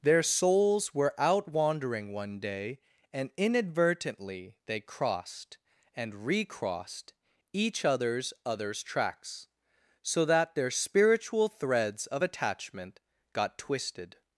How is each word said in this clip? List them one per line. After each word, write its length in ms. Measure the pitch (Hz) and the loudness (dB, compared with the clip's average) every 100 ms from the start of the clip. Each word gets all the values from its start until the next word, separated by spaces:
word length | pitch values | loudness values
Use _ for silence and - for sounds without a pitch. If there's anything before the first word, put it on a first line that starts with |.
Their 200 | 143 165 | 6 6
souls 720 | 156 - 185 190 202 208 - | 4 2 4 6 4 2 0
were 180 | 143 143 - | 0 0 2
out 280 | 147 196 196 | 2 2 2
wandering 640 | 156 156 156 131 113 104 | 0 2 0 -2 -4 -6
one 280 | 101 101 101 | -6 -6 -6
day, 400 | 104 98 104 135 _ _ _ | -6 -4 -6 -10 _ _ _
and 160 | 139 135 - | -6 -6 -2
inadvertently 1200 | 208 240 196 160 170 165 151 107 98 95 92 _ | 2 2 0 2 2 2 -6 -8 -8 -8 -10 _
they 140 | - 110 | -6 -6
crossed 800 | - - 127 90 - - - - _ _ _ | -6 -2 -2 -2 -6 -16 -18 -20 _ _ _
and 300 | - 113 101 | -10 -8 -6
recrossed 880 | 113 202 208 - 104 87 90 - - _ _ _ _ | -2 -2 -2 -4 -4 -4 -8 -14 -16 _ _ _ _
each 320 | 190 220 - | -2 -2 0
other's 480 | 151 131 120 120 127 - | 0 2 0 -2 -4 -8
other's 360 | 120 107 104 107 | -6 -4 -4 -6
tracks 680 | - 143 104 - - - - _ _ _ _ _ | -4 -2 -2 -4 -16 -16 -18 _ _ _ _ _
so 240 | - 170 | -4 0
that 300 | 156 165 165 | 4 4 2
their 160 | - 127 | 0 0
spiritual 760 | - - 196 214 226 - 220 214 | -2 2 6 6 4 0 0 0
threads 600 | - 135 123 107 107 - | 0 0 2 2 -4 -6
of 160 | 139 | -2
attachment 800 | 180 - 113 95 - 98 92 - _ _ _ | -2 0 -2 -2 -8 -12 -14 -16 _ _ _
got 260 | - 104 - | -2 -2 -4
twisted. 600 | - 135 - - 90 - _ | -4 -2 -2 -10 -14 -16 _